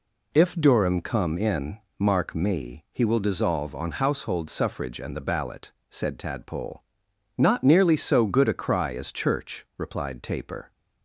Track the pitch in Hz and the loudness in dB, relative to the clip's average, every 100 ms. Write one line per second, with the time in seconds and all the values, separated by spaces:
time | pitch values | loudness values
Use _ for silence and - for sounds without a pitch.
0 | _ _ _ 147 175 170 147 120 90 90 | _ _ _ 4 4 4 6 6 4 2
1 | - 113 85 85 107 82 73 107 _ _ | 0 0 0 0 0 0 -4 -8 _ _
2 | 104 95 82 80 98 85 62 62 _ - | 2 2 0 -2 0 0 -4 -14 _ -2
3 | 113 113 101 90 104 80 73 69 82 80 | 0 2 0 0 0 0 -4 -6 -6 -2
4 | 135 143 - 90 80 - 117 - 64 60 | -2 -2 -4 -4 -4 -4 -4 -2 -8 -6
5 | 67 71 71 82 65 50 - _ _ - | -8 -6 -4 -4 -4 -10 -18 _ _ -6
6 | 76 65 80 67 - 76 58 - _ _ | -6 -4 -8 -8 -8 -8 -8 -10 _ _
7 | _ _ _ - 156 240 127 175 180 160 | _ _ _ 0 2 4 6 6 6 2
8 | - 131 110 117 127 92 - 98 76 62 | 2 2 4 2 2 0 -2 -2 -2 -6
9 | 67 - 147 78 - - - - 80 - | -8 -4 -2 -2 -4 -16 -16 -10 -6 -6
10 | 69 64 - 76 - 52 - _ _ _ | -6 -8 -6 -6 -6 -12 -12 _ _ _